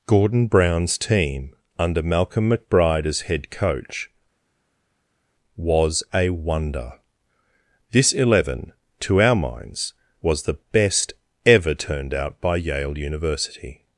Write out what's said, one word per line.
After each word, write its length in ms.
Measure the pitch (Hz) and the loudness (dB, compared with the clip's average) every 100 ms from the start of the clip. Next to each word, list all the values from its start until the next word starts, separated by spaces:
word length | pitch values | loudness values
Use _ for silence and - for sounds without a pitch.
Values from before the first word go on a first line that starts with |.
"Gordon 420 | - 104 104 120 117 | 4 2 4 2 4
Brown's 500 | 98 87 85 85 - | 4 4 2 0 -4
team, 580 | - 107 76 67 67 _ _ - | 0 0 2 -4 -10 _ _ -4
under 220 | 85 82 | -2 0
Malcolm 460 | 80 85 90 - 110 | 0 0 0 0 0
McBride 560 | 113 _ 92 82 80 | 0 _ 2 4 2
as 160 | 76 73 | -2 -6
head 280 | - 80 - | -4 -6 -6
coach, 600 | - 95 65 - - - _ _ _ _ _ _ _ _ _ _ _ _ _ _ - | -4 -2 -2 -8 -14 -14 _ _ _ _ _ _ _ _ _ _ _ _ _ _ -8
was 460 | 82 80 80 78 - | 0 2 2 -2 -4
a 160 | 98 92 | 0 0
wonder. 640 | 85 80 80 76 67 60 - _ _ _ _ _ _ _ _ _ | -2 -4 -2 -4 -6 -10 -18 _ _ _ _ _ _ _ _ _
This 220 | 120 135 | 0 2
eleven, 600 | 139 123 101 73 62 - _ _ _ | 0 2 2 2 -6 -10 _ _ _
to 200 | - 95 | 0 4
our 140 | 113 | 4
minds, 580 | 113 69 58 - - - _ _ _ | 2 -2 -8 -14 -12 -12 _ _ _
was 220 | 82 76 | -4 -2
the 160 | - 73 _ | -4 -8 _
best 420 | 110 101 - - - _ _ | 0 2 0 -6 -12 _ _
ever 280 | - 113 82 | 6 6 4
turned 400 | 73 - 73 69 | -4 -6 -6 -4
out 260 | 67 71 - | -6 -6 -4
by 160 | 90 87 | -2 -2
Yale 400 | 82 69 71 73 | -2 -4 -4 -6
University. 840 | 73 76 80 73 - - - - _ | -6 -4 -4 -4 -8 -10 -16 -18 _